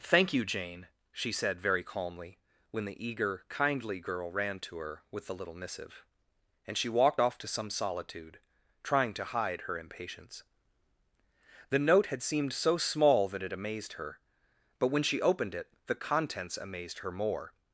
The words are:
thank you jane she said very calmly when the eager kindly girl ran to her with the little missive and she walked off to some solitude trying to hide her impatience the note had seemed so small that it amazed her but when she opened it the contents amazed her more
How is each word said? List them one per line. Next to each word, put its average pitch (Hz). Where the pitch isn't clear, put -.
thank 185
you 127
jane 90
she -
said 95
very 92
calmly 87
when 110
the 101
eager 110
kindly 120
girl 90
ran 98
to -
her 78
with 104
the 92
little 87
missive -
and 107
she 117
walked 123
off 123
to -
some 107
solitude 87
trying 131
to 104
hide 101
her 87
impatience -
the 135
note 170
had 156
seemed 143
so 165
small 143
that 95
it 90
amazed 104
her 76
but 127
when 147
she -
opened 127
it 87
the 123
contents 147
amazed 90
her 95
more 90